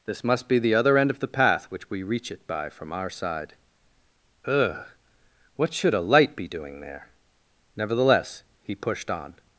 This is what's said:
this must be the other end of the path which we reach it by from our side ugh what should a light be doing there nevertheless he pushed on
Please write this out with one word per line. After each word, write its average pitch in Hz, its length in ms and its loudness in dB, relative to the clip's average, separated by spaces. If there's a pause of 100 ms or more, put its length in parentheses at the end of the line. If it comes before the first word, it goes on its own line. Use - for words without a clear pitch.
this - 160 -10
must 123 240 0
be 127 120 4
the 113 160 2
other 131 220 4
end 139 140 4
of 127 80 -8
the - 80 -4
path 110 380 2
which - 240 -12
we 98 140 -6
reach 113 280 -6
it - 160 -14
by 76 220 -6
from 78 220 -14
our 92 180 -6
side 80 460 -8 (920)
ugh 131 320 0 (800)
what 165 180 0
should 156 200 2
a 95 60 2
light 127 380 4
be 90 100 -8
doing 71 320 -10
there 71 300 -14 (640)
nevertheless 113 680 2 (180)
he 101 140 -6
pushed - 340 -6
on 78 260 -8 (240)